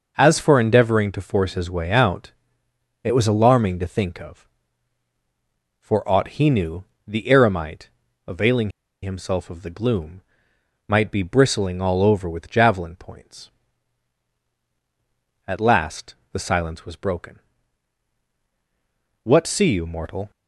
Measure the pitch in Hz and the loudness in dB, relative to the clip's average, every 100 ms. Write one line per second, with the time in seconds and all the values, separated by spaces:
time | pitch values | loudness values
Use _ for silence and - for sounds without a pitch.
0 | _ - 143 160 - 135 113 123 117 110 | _ 2 4 4 2 4 6 4 4 2
1 | 101 98 - 101 92 92 87 90 82 113 | 0 -6 -4 -2 0 -4 -6 -6 0 2
2 | 110 - - _ _ _ _ _ _ _ | 2 -2 -12 _ _ _ _ _ _ _
3 | - 123 107 107 117 127 104 90 90 - | -2 0 2 4 4 4 2 -4 -6 -4
4 | 92 - - - _ _ _ _ _ _ | -4 -8 -18 -20 _ _ _ _ _ _
5 | _ _ _ _ _ _ _ _ _ 107 | _ _ _ _ _ _ _ _ _ -2
6 | - 95 - - 151 120 82 85 - _ | 2 0 0 0 2 2 -2 -8 -16 _
7 | - 107 117 135 117 90 78 82 - _ | -8 -8 4 6 6 2 -8 -12 -20 _
8 | _ _ - 95 110 127 104 - _ _ | _ _ -16 -2 0 0 -4 -8 _ _
9 | 95 92 - 92 - 85 90 87 120 107 | -12 -10 -6 -6 -6 -14 -14 -6 -2 -2
10 | 78 92 _ _ _ _ _ _ - 104 | -4 -16 _ _ _ _ _ _ -2 -2
11 | 107 101 90 127 131 - 95 90 92 92 | 0 -4 0 2 2 0 -4 -2 -2 2
12 | 101 101 90 82 - 117 117 95 82 87 | 2 2 -4 -10 -4 2 2 2 -8 -14
13 | - - _ - - _ _ _ _ _ | -20 -20 _ -20 -20 _ _ _ _ _
14 | _ _ _ _ _ _ _ _ _ _ | _ _ _ _ _ _ _ _ _ _
15 | _ _ _ _ - 92 110 104 78 - | _ _ _ _ -10 -2 2 2 0 -12
16 | - _ _ 101 - 90 82 85 - 82 | -20 _ _ -10 -2 -2 -2 -10 -16 -8
17 | 101 87 - - _ _ _ _ _ _ | -6 -6 -10 -20 _ _ _ _ _ _
18 | _ _ _ _ _ _ _ _ _ _ | _ _ _ _ _ _ _ _ _ _
19 | _ _ 107 156 - - 196 95 82 85 | _ _ 2 2 2 0 0 0 -4 -10
20 | - 95 104 _ | -10 -10 -12 _